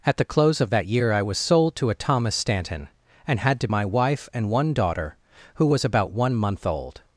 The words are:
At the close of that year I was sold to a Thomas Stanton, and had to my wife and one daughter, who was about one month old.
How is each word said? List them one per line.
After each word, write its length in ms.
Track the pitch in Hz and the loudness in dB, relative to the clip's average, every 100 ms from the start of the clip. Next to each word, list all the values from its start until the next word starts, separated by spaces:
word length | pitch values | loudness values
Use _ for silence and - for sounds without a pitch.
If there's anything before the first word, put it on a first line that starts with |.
At 120 | - - | 0 0
the 80 | |
close 340 | 139 - 151 156 | 0 4 2 2
of 100 | 117 | 0
that 160 | 107 92 | 0 0
year 240 | 120 117 | 0 2
I 100 | 104 | 0
was 160 | 101 95 | 0 -4
sold 380 | - 165 160 - | 2 4 4 0
to 120 | 120 | -2
a 60 | |
Thomas 400 | 101 - 131 117 | -2 0 0 0
Stanton, 540 | - - 98 85 80 - _ _ _ | -2 -2 -2 -4 -10 -12 _ _ _
and 140 | - 113 | -4 0
had 200 | 135 135 | 0 0
to 60 | 113 | 0
my 180 | 104 | -2
wife 420 | 101 117 127 143 - | 0 0 0 -2 -6
and 160 | 120 104 | -6 -2
one 240 | 117 156 | 0 0
daughter, 440 | 127 92 82 78 - _ - - | 0 0 -2 -6 -10 _ -20 -20
who 100 | - | 0
was 200 | 156 139 | 2 2
about 260 | - 110 95 | 2 0 0
one 240 | 104 127 | -2 0
month 300 | 117 101 98 | 2 0 -2
old. 380 | 95 78 64 - _ | -4 -4 -8 -16 _